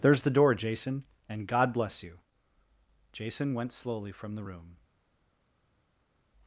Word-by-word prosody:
"There's 140 -1 +7
the 145 - +3
door, 140 -1 +7
Jason 110 +5 -3 0.2
and 110 -1 -7
God 125 +3 +4
bless 115 -4 -1
you!" 85 -1 -15 1.0
Jason 130 +6 -3
went 120 0 -3
slowly 110 -5 -6
from 105 +2 -10
the 105 - -8
room. 85 -3 -14
115 Hz, 130 wpm, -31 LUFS, 105-130 Hz, 1.0 s, There's